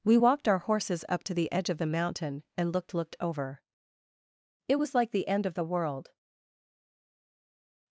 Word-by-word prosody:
We 225 +2 +8
walked 245 +3 +6
our 195 -3 +6
horses 195 -4 -1
up 180 - -1
to 185 - -3
the 170 -2 0
edge 185 +1 0
of 175 - -1
the 165 - 0
mountain 155 -3 -2
and 170 -1 +1
looked 180 +1 -3
looked 165 -1 -3
over. 140 -5 -4 1.1
It 275 - +5
was 295 -1 -1
like 240 -2 +3
the 195 - 0
end 200 0 +1
of 170 - -6
the 170 - -1
world. 160 -5 -3
175 Hz, 175 wpm, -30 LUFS, 165-205 Hz, 1.1 s, We